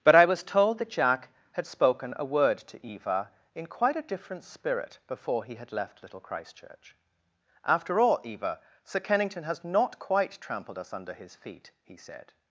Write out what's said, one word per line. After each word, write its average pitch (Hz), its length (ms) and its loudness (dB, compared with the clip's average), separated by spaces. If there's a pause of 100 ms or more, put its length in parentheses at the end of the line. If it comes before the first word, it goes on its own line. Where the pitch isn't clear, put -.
But 156 120 10
I 170 100 10
was 175 180 -2
told 214 360 2
that 226 100 -4
Jack 131 400 0 (240)
had - 140 -6
spoken 127 500 0
a 147 80 -6
word 135 340 2
to - 260 -20
Eva 101 440 -4 (240)
in 165 140 -10
quite 269 280 -2
a 320 60 -4
different 190 420 -10
spirit - 640 -6
before 120 360 -4
he 117 120 -12
had 117 160 -16
left 104 300 -6
Little 95 200 -16
Christchurch. - 760 -14 (720)
"After 170 340 0
all, 233 240 4
Eva, 101 380 -6 (220)
Sir - 160 -6
Kennington 196 440 -2
has 160 200 -6
not 190 360 0
quite 196 420 -2
trampled 101 380 -8
us 92 120 -12
under 92 220 -8
his 90 220 -16
feet," - 360 -16 (120)
he 92 140 -20
said. - 360 -18 (160)